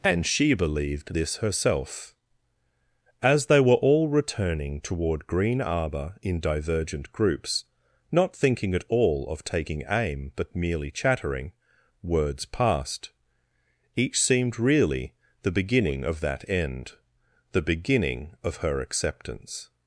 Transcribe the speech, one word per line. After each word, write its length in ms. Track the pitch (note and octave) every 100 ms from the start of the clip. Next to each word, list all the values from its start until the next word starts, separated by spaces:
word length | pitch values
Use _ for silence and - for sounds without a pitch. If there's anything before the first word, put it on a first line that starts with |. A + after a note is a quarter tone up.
And 220 | G2 F2
she 280 | E2 - D3
believed 640 | A2 E2 D2+ D2 D2 -
this 240 | E2 D#2+ -
herself. 760 | G#2+ - B2+ D2+ C2 - - _ _ _ _ _ _ _ _ _ _ _
As 260 | B2+ D3 -
they 120 | D3
were 220 | B2+ B2
all 260 | C3+ D3+ D#3+
returning 720 | D3 C#3+ - F#2 D#2+ C#2+ C#2+
toward 460 | - F2 E2 D#2 -
Green 340 | F2 G#2+ B2+
Arbor 560 | A2+ E2+ D#2+ D2 C#2+ -
in 180 | G2 E2+
divergent 720 | D#2+ D2+ D#2 D#2+ D#2 D2+ -
groups, 540 | - G#2 D#2 - - _ _ _ _ _
not 240 | E3 F#3 -
thinking 400 | C#3 A#2+ G2 F2+
at 100 | -
all 400 | A#2 G#2 C#2+ C2+
of 160 | D2+
taking 400 | - E2+ D#2 D2+ -
aim 420 | G#2+ G#2 C#2 C#2 -
but 200 | F2 F2
merely 360 | E2+ E2 D2
chattering, 600 | - C3+ B2+ D#2+ C2 C#2+ _ _ _ _ _
words 440 | F2 E2 D2 C#2 -
passed 640 | - A#2+ D2+ C2 - - _ _ _ _ _ _ _ _ -
each 200 | B2+ -
seemed 400 | - B2+ B2 A2+
really 560 | B2 D3+ F2+ C2 C2 _ _ _
the 80 | G2
beginning 540 | F2 F#2+ B2+ F2+ C2+
of 160 | C2 D#2+
that 280 | D2+ C2 -
end, 440 | F#2 D2 B1+ A#1 - _ _ _ _ _
the 120 | F#2+
beginning 720 | D#2+ E2+ F2 C3 D#2 B1 D2+ -
of 140 | - -
her 220 | D#2+ C#2
acceptance. 880 | C2 - - - - A#1 - - - _